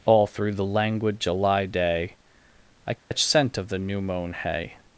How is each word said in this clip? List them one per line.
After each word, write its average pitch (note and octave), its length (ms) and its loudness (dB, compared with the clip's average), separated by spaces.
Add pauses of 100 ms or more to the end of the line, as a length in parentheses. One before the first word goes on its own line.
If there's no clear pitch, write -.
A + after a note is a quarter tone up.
All A2 200 8
through G#2 280 -4
the G2 120 -2
languid G#2+ 560 0
July G2 460 2
day F2 480 -2 (720)
I A2+ 80 -4
catch - 300 -4
scent C#3 340 2
of G2 100 -6
the G2 100 -4
new G2 220 -4
mown F2+ 340 -4 (100)
hay. D#2+ 280 -4 (240)